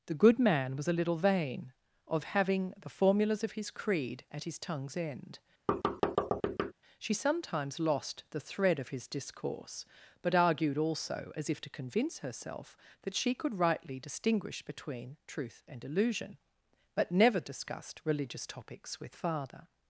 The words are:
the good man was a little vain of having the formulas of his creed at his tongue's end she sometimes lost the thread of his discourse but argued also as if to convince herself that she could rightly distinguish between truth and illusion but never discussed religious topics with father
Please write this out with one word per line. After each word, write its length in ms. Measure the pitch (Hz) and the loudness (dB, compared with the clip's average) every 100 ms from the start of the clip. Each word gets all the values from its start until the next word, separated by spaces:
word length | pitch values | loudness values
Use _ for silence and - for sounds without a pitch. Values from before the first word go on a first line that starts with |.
| - | -6
the 60 | |
good 240 | 151 214 240 | 8 8 10
man 360 | 240 147 131 | 6 4 2
was 120 | 135 147 | 0 0
a 60 | |
little 240 | 170 170 165 | 2 0 2
vain 560 | 196 190 143 - 131 _ _ _ - | 4 4 0 -4 -10 _ _ _ -2
of 160 | 160 | -2
having 500 | - 202 185 190 185 | 2 2 2 2 -2
the 140 | - - | -6 -14
formulas 540 | - 190 202 214 214 | 4 6 6 4 0
of 80 | 214 | -2
his 180 | - 208 | -6 -8
creed 560 | - - 180 135 127 _ | -6 0 0 0 -6 _
at 140 | 151 | -8
his 120 | 165 - | -8 -8
tongue's 380 | - 151 135 | -6 -6 -4
end 440 | 180 165 - - - _ _ - - - - - - - - - - - - _ _ | -4 -6 -6 -12 -18 _ _ -2 0 -2 0 0 0 0 -2 -2 -2 -6 -8 _ _
she 140 | - | -4
sometimes 680 | 214 277 339 - 160 139 - | 0 0 0 -2 -4 -4 -2
lost 440 | 160 139 - - _ | 0 0 -2 -12 _
the 100 | 151 | -8
thread 400 | - - 190 143 | -8 2 4 4
of 80 | 123 | -2
his 180 | 127 - | -8 -6
discourse 800 | 143 - - 139 - - - - - - _ | -6 -6 -6 -4 -4 -8 -14 -14 -20 -20 _
but 140 | 180 180 | 2 6
argued 420 | 175 151 156 139 | 6 4 0 2
also 540 | 156 156 - - - - | 0 -2 -4 -6 -6 -6
as 140 | 151 | -4
if 100 | 147 | -4
to 80 | - | -6
convince 500 | - 127 208 302 - | -10 -4 -2 -2 -4
herself 580 | 135 - - - - - - - | -10 -8 -10 -10 -12 -20 -20 -10
that 140 | - - | -6 0
she 180 | 247 | 0
could 240 | 254 302 196 | 0 -2 2
rightly 420 | 170 - - 131 | 2 2 -4 -10
distinguish 640 | - - 226 220 - - | -8 -2 2 2 -2 -8
between 560 | - - - 123 123 143 - | -10 -10 -8 -8 -10 -14 -10
truth 380 | - 120 - - | -6 -6 -8 -14
and 160 | 127 | -12
illusion 540 | 135 165 233 220 - - _ _ _ _ _ | -4 0 0 0 -8 -12 _ _ _ _ _
but 180 | - - | -2 2
never 280 | 180 233 208 | 6 6 6
discussed 640 | - 135 - - - - 156 | -4 -10 -8 -8 -8 -6 -2
religious 400 | 147 135 123 - | 0 -2 -6 -10
topics 540 | - - 120 - - | -12 -12 -14 -12 -10
with 140 | - | -10
father 540 | - 175 156 135 - 165 _ | -4 -2 -2 -6 -12 -20 _